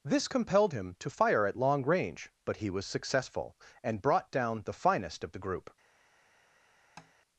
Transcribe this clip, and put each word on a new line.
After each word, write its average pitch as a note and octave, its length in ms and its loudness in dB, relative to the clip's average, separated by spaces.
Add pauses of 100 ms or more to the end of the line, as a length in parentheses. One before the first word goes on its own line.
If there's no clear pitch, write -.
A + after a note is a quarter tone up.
This A#3+ 240 0
compelled G#3 500 2
him F#2 260 -6
to - 100 -8
fire C#3+ 400 4
at G2 80 0
long C3+ 300 2
range, C#3 460 0 (140)
but G#2 120 -2
he G#2+ 120 -2
was F#2+ 160 -2
successful - 720 -4 (260)
and A2+ 220 -4
brought D#3+ 300 2
down A2+ 300 0
the G#2 100 -8
finest D3 500 0
of E2 80 -8
the - 80 -12
group. F#2 320 -6 (1700)